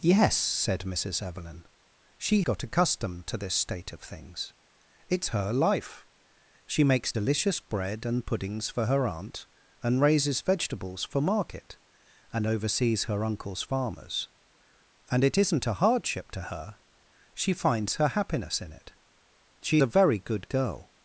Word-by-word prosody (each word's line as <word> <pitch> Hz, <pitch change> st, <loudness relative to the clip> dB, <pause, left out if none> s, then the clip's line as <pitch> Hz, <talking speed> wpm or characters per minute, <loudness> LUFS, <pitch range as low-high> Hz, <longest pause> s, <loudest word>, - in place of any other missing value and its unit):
"Yes," 190 Hz, +6 st, +6 dB
said 95 Hz, 0 st, +2 dB
Missus 95 Hz, 0 st, -2 dB
Evelyn, 85 Hz, -3 st, -11 dB, 0.5 s
"she 210 Hz, -1 st, +3 dB
got 175 Hz, -, -1 dB
accustomed 115 Hz, -, 0 dB
to 115 Hz, -, -3 dB
this 95 Hz, -2 st, -3 dB
state 90 Hz, -1 st, -1 dB
of -, -, -14 dB
things -, -, -9 dB, 0.6 s
it's 180 Hz, 0 st, 0 dB
her 100 Hz, -2 st, -2 dB
life 130 Hz, -, 0 dB, 0.6 s
she 150 Hz, -, +2 dB
makes 130 Hz, -4 st, +3 dB
delicious 145 Hz, -, +1 dB
bread 105 Hz, +3 st, -5 dB
and 120 Hz, 0 st, -1 dB
puddings 105 Hz, 0 st, -3 dB
for 115 Hz, -, -2 dB
her 135 Hz, +2 st, +2 dB
aunt, 80 Hz, -9 st, -7 dB, 0.4 s
and 125 Hz, +2 st, +2 dB
raises 145 Hz, -2 st, +4 dB
vegetables 95 Hz, -, -2 dB
for 140 Hz, -, -1 dB
market, 200 Hz, +5 st, -2 dB, 0.5 s
and 110 Hz, -1 st, -1 dB
oversees 110 Hz, 0 st, +1 dB
her 105 Hz, 0 st, -2 dB
uncle's 100 Hz, -3 st, -4 dB
farmers, 130 Hz, -3 st, -3 dB, 0.8 s
and 125 Hz, +2 st, +4 dB
it 135 Hz, -, +2 dB
isn't 185 Hz, -11 st, +3 dB
a 115 Hz, -, +1 dB
hardship 225 Hz, -, +1 dB
to -, -, -7 dB
her; -, -, -10 dB, 0.5 s
she 190 Hz, -, +1 dB
finds 110 Hz, -, +1 dB
her 150 Hz, -, +3 dB
happiness 205 Hz, +5 st, -1 dB
in -, -, -11 dB
it. -, -, -20 dB, 0.7 s
She 155 Hz, -1 st, +4 dB
a 135 Hz, -4 st, +3 dB
very 185 Hz, -, +6 dB
good 105 Hz, 0 st, -5 dB
girl! 130 Hz, -3 st, -3 dB
120 Hz, 150 wpm, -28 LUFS, 100-150 Hz, 0.8 s, Yes